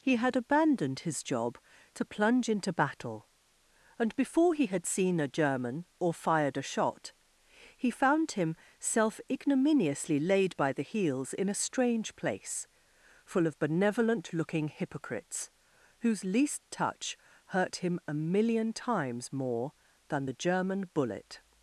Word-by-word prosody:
He 265 -2 +4
had 255 +2 +2
abandoned 260 - +3
his 165 -6 -3
job 115 0 -3 0.3
to - - -4
plunge 230 +3 +2
into 205 -3 0
battle, 125 -7 -2 0.7
and 230 -3 0
before 330 +6 +4
he 290 -2 +3
had 185 -5 -3
seen 185 -4 +2
a 145 - +1
German 135 +1 -1
or 170 -1 +1
fired 155 -4 +1
a - - -1
shot - - -2 0.6
he 250 - +1
found 285 +6 +3
him 165 -5 -1 0.2
self 220 -1 +2
ignominiously 260 - +3
laid 190 +3 +3
by 140 -4 +2
the 145 +1 -5
heels 145 - -1
in 195 - -1
a 200 -1 0
strange 240 -4 +1
place - - -4 0.6
full 185 -5 +1
of 150 -4 -3
benevolent 200 +6 +2
looking 160 -1 -1
hypocrites 145 - -7 0.5
whose 225 -5 +1
least 240 +11 +1
touch - - -3 0.3
hurt 185 -2 0
him 175 -2 -2
a 150 - -5
million 220 +8 +2
times 135 - -3
more 130 0 -3 0.3
than 145 -3 -2
the 130 -1 -6
German 185 +1 0
bullet. 140 -7 -3
185 Hz, 140 wpm, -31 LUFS, 150-230 Hz, 0.7 s, He